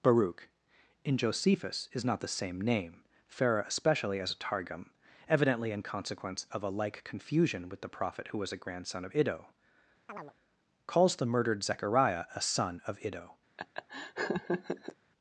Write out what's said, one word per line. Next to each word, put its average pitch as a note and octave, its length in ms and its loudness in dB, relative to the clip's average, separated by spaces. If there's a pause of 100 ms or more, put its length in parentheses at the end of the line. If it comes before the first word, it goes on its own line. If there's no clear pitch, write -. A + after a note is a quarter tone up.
Baruch, A#2 460 6 (540)
in C3+ 140 2
Josephus, A#2 720 0
is A#2+ 140 -6
not A2+ 160 2
the G2 60 -6
same F2+ 320 -6
name); G2 440 0 (240)
pharaoh A2+ 400 2
especially G#2 520 0
as F2+ 120 -2
a - 60 -8
Targum, F2+ 540 -6 (360)
evidently C3 440 2
in G#2 120 -4
consequence F#2+ 680 -6
of G#2 120 -4
a G2+ 60 -2
like G#2 340 -4
confusion A2 680 0
with G2 120 -10
the G2 80 -8
prophet - 400 -4
who - 80 -4
was G2 140 -4
a G2+ 60 -6
grandson F2+ 480 -8
of G2 100 -12
Iddo, A#2+ 320 2 (1400)
calls F3+ 300 6
the C3+ 100 0
murdered A#2 380 2
Zechariah G#2 600 2 (100)
a G#2 60 -6
son F2 460 -2
of G2+ 180 -6
Iddo. F2 320 -8 (1800)